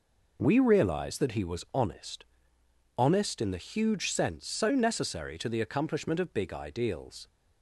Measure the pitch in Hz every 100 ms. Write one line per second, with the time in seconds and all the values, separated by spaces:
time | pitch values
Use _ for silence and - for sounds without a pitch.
0 | _ _ _ - 113 233 254 202 101 73
1 | 71 - 135 107 87 87 - 135 107 -
2 | - - - _ _ _ _ _ _ -
3 | 131 190 202 - 104 92 - 214 220 208
4 | - - 135 80 - - 214 277 233 -
5 | - 85 71 78 120 113 110 139 151 151
6 | - 165 180 113 90 73 73 113 120 80
7 | 65 - - _ _ _